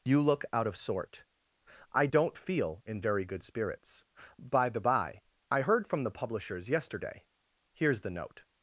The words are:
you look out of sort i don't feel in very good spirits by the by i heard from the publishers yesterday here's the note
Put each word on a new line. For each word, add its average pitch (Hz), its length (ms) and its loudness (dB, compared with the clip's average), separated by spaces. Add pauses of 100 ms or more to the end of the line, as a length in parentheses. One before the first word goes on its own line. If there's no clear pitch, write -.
you 139 160 6
look 143 300 4
out 113 160 2
of 101 80 -4
sort - 500 -6 (640)
i 143 160 2
don't 151 320 2
feel 101 480 -2
in 107 160 -6
very 101 240 0
good 92 180 -8
spirits - 600 -6 (320)
by 127 320 2
the 110 120 -4
by 101 400 0 (300)
i 135 100 4
heard 196 280 2
from 147 180 0
the 110 60 0
publishers 104 580 -6
yesterday - 600 -4 (440)
here's 139 280 2
the 101 100 -6
note - 340 -10 (180)